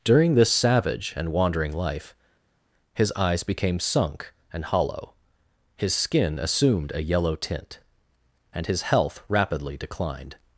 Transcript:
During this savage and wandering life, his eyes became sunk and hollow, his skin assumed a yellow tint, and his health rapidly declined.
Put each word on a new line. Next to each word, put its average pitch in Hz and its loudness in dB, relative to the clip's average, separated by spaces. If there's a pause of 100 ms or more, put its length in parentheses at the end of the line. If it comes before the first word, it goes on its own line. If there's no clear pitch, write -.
During 156 6
this 117 6
savage 113 0
and 82 -4
wandering 80 0
life, 76 -6 (800)
his 107 0
eyes 87 0
became 92 -2
sunk - -2 (180)
and 85 -6
hollow, - -2 (600)
his 95 -2
skin 85 0
assumed 82 2
a 78 -4
yellow 85 0
tint, - -8 (760)
and 85 -4
his 92 -2
health 90 0
rapidly 76 0
declined. 69 -8 (220)